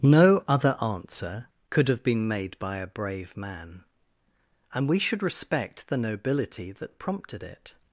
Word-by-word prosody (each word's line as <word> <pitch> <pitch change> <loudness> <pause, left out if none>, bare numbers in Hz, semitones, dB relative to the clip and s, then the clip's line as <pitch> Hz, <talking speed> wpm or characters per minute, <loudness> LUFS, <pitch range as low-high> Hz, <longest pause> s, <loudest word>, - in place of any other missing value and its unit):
No 170 +8 +9
other 140 -1 +4
answer 110 +2 -5 0.2
could 150 -3 +4
have 130 -3 +2
been 115 -3 +1
made 95 -3 -4
by 95 -1 -5
a 95 -1 -7
brave 95 -2 -8
man, 90 -3 -11 0.9
and 135 +3 -1
we 170 - +5
should 200 +2 0
respect 160 - -1
the 140 - -1
nobility 110 -3 -3
that 100 - -13
prompted 190 +2 -7
it. - - -16
115 Hz, 150 wpm, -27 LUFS, 95-140 Hz, 0.9 s, No